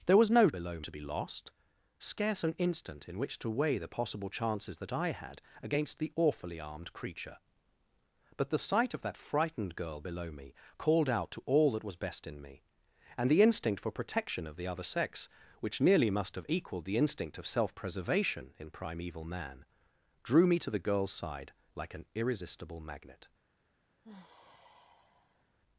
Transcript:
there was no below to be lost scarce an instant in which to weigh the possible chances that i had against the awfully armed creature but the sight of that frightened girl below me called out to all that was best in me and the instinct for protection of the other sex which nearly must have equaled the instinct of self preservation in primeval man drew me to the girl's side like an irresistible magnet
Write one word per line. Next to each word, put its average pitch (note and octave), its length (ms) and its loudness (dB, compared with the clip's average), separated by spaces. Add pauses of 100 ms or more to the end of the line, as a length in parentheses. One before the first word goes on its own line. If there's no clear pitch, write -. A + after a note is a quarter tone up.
there F#3+ 100 8
was G#3+ 140 8
no A3+ 180 8
below F2 340 -2
to D#2+ 80 -8
be D2+ 80 -10
lost D2+ 540 -6 (460)
scarce - 440 -2
an D#3+ 160 0
instant E3 500 -2
in F2 80 -8
which B2+ 220 -4
to A2+ 120 -2
weigh C3 280 0
the E2 100 -6
possible G#2+ 400 -4
chances G#2+ 500 -2
that G2 140 -6
i D#3+ 200 -2
had - 280 -12 (220)
against D3 360 -2
the D3+ 180 -2
awfully F#2 420 2
armed D#2 340 -10
creature - 440 -10 (1000)
but C#3 120 0
the D#3 100 2
sight A#3+ 340 4
of - 100 -8
that F#2+ 140 -4
frightened C#3+ 600 0
girl D#2+ 240 -4
below E2+ 320 -4
me C#2 200 -12 (260)
called D#3 300 4
out G#2 220 0
to - 160 -10
all D3 260 6
that A2 120 -4
was G2 100 -6
best - 320 -6
in D2 140 -10
me C#2 240 -16 (520)
and B2+ 140 2
the E3+ 100 8
instinct G#3 400 4
for A2 120 -4
protection - 560 -4
of D2+ 80 -10
the F2 100 -4
other F2+ 160 -4
sex - 460 -4 (320)
which A2 200 -2
nearly C#3+ 300 6
must G2 240 0
have F2 140 -8
equaled F#2+ 380 -4
the G2 100 0
instinct A2+ 400 0
of F2 100 -8
self - 280 0
preservation F#2 840 -2
in D#2 120 -12
primeval E2+ 560 -8
man D2 400 -8 (560)
drew D#3+ 240 6
me F3 120 4
to - 120 -4
the G#2 160 -2
girl's G2+ 260 0
side C#2+ 400 -6 (220)
like D#2 200 -8
an D#2+ 200 -12
irresistible F2+ 640 -4
magnet D2 480 -14 (2500)